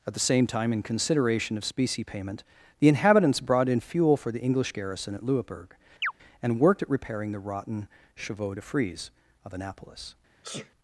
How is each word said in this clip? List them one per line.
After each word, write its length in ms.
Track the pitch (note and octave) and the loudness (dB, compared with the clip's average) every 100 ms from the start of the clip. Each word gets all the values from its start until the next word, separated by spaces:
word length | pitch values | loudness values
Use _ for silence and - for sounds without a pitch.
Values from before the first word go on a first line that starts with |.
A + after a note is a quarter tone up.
| - | -8
At 80 | |
the 40 | G#2+ | -4
same 280 | - B2+ A#2+ | 2 4 2
time, 260 | A2+ A#2 | 0 -2
in 80 | A2 | -2
consideration 760 | - A2+ - D#3 A#2+ A2+ - G#2+ | -4 -4 0 2 2 0 -2 -6
of 80 | |
specie 380 | - - B2+ - | -6 -4 -4 -4
payment, 400 | A2 G#2 F#2+ D#2+ _ _ - _ | -8 -8 -8 -10 _ _ -20 _
the 100 | D3 | 6
inhabitants 500 | C3+ G3+ G#3+ E3 B2 | 6 6 8 6 2
brought 300 | B2+ B2+ B2+ | 2 2 4
in 100 | B2 | 0
fuel 380 | - E3+ D#3+ C#3+ | 0 2 4 4
for 140 | A#2+ | 2
the 100 | A2+ | -4
English 300 | B2 C3 B2 | 0 0 0
garrison 460 | - G2 F#2 - | -6 -8 -8 -8
at 100 | G2+ | -6
Louisbourg, 500 | A#2 C3+ - E2+ F2+ - _ - - - - _ | 0 -2 -2 -12 -16 -20 _ -8 -8 -8 -20 _
and 180 | A#2+ A#2 | -2 4
worked 220 | D#3 G3 | 4 4
at 80 | - | -2
repairing 420 | C3+ - G#2+ G#2 | -4 -4 -8 -6
the 80 | G#2 | -6
rotten 480 | G2+ G2 G2+ G#2+ G2+ - _ | -6 -8 -6 -8 -8 -16 _
chevaux 400 | - - G#2+ G#2 | -16 -12 -6 -6
de 80 | G2 | -6
frise 500 | - D3+ G2+ D#2+ - _ _ _ | -4 -2 -2 -6 -16 _ _ _
of 80 | - | -14
Annapolis. 640 | F#2 F#2+ - - - - - _ _ - - - _ | -10 -10 -12 -18 -18 -20 -20 _ _ -14 -12 -14 _